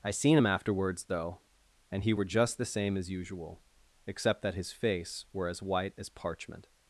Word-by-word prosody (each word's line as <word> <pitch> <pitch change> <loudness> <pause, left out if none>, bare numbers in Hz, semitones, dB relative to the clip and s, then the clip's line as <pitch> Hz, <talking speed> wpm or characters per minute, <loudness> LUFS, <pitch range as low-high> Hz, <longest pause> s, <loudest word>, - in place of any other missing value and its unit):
I 100 - -1
seen 145 +9 +7
him 140 - +8
afterwards, 95 -2 +1
though, 85 -1 -4 0.5
and 95 0 -3
he 110 +1 +4
were 100 -2 +2
just 120 +4 +3
the 125 - -1
same 100 -2 0
as 90 0 -5
usual, 90 -2 -8 0.4
except - - +1
that - - -1
his 95 -2 -5
face 95 -7 -2
were 95 -2 -3
as 85 +1 -5
white 95 0 -1
as - - -9
parchment." - - -9
95 Hz, 190 wpm, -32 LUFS, 90-105 Hz, 0.5 s, him